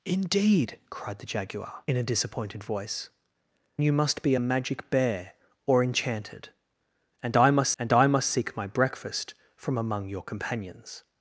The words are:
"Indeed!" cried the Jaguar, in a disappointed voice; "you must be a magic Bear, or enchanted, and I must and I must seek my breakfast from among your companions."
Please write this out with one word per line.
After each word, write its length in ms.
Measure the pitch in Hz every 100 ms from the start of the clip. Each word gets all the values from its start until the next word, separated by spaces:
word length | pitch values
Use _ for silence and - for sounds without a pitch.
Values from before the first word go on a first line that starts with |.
"Indeed!" 720 | - 185 185 202 214 196 113 - _
cried 300 | - - 98
the 80 | -
Jaguar, 560 | 107 98 104 95 -
in 100 | -
a 60 | 123
disappointed 640 | 117 117 110 - 104 104
voice; 460 | - 104 104 - - _ _ _ _ _ _ -
"you 100 | 147
must 320 | 147 147 -
be 120 | 147
a 60 | 127
magic 520 | 123 131 127 135 -
Bear, 420 | 135 127 98 90 _ _ _
or 180 | - 127
enchanted, 680 | 123 120 127 110 95 - - _ _ _ _ _ _ _
and 120 | 120
I 140 | 117 131
must 240 | 139 131 -
and 120 | 117
I 140 | 120
must 240 | 139 139 -
seek 260 | - 113
my 120 | - 101
breakfast 680 | 127 127 - 107 - - - _
from 240 | _ - 123
among 300 | 113 104 98
your 140 | 98
companions." 800 | - 104 - 120 95 - - - _ _